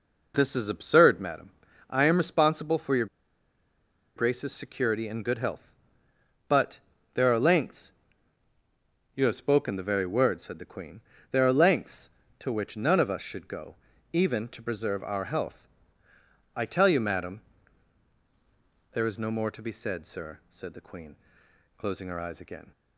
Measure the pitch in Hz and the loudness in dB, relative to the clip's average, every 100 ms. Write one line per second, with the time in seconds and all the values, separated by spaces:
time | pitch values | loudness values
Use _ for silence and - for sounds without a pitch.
0 | _ _ _ - 135 127 104 101 - 160 | _ _ _ 0 2 0 -4 -6 4 8
1 | 160 92 92 80 - _ _ _ _ 131 | 8 6 -6 -10 -16 _ _ _ _ 2
2 | 147 175 175 - 151 160 151 160 - 131 | 4 4 2 4 4 2 -2 -4 0 0
3 | 110 _ _ _ _ _ _ _ _ _ | 0 _ _ _ _ _ _ _ _ _
4 | _ - 117 123 143 - - - 123 110 | _ -2 0 0 -6 -10 -14 -2 0 0
5 | 110 113 107 120 117 76 _ _ _ _ | -4 -4 -2 -2 -2 -6 _ _ _ _
6 | _ _ _ _ _ 143 - - _ _ | _ _ _ _ _ 2 2 -8 _ _
7 | _ - 127 117 143 180 120 - - _ | _ 0 2 4 4 2 0 -12 -20 _
8 | _ _ _ _ _ _ _ _ _ _ | _ _ _ _ _ _ _ _ _ _
9 | _ - 131 101 - 143 127 95 92 101 | _ 0 0 0 2 2 2 -4 -2 -2
10 | 92 107 131 85 - 82 90 - 80 98 | 0 2 2 0 -10 -14 -12 -12 -14 -16
11 | _ - _ 135 131 131 175 139 - - | _ -20 _ 2 2 6 4 4 -4 -18
12 | - _ _ _ 135 107 101 110 127 185 | -20 _ _ _ -6 -4 -6 -4 2 2
13 | 110 90 - 95 - 90 78 - _ _ | 2 -2 -6 -12 -10 -10 -10 -18 _ _
14 | _ 170 185 117 113 - 117 107 107 98 | _ 0 0 0 -4 -8 -8 -4 -4 -4
15 | - 101 98 151 90 - _ _ _ _ | -4 -6 -4 -4 -4 -10 _ _ _ _
16 | _ _ _ _ _ - 113 175 196 147 | _ _ _ _ _ -8 -4 2 4 4
17 | 107 95 90 104 _ _ _ _ _ _ | 0 -2 -6 -12 _ _ _ _ _ _
18 | _ _ _ _ _ _ _ _ _ 120 | _ _ _ _ _ _ _ _ _ -4
19 | 113 104 110 113 110 - 110 - 110 87 | -4 -2 -4 -2 -4 -6 -12 -6 -6 -6
20 | - - 80 80 _ - 90 - - 87 | -8 -12 -12 -14 _ -14 -12 -12 -16 -16
21 | 78 71 _ _ _ _ _ _ 101 92 | -16 -20 _ _ _ _ _ _ -6 -6
22 | 92 87 85 82 - 80 78 _ _ | -6 -6 -6 -10 -14 -14 -16 _ _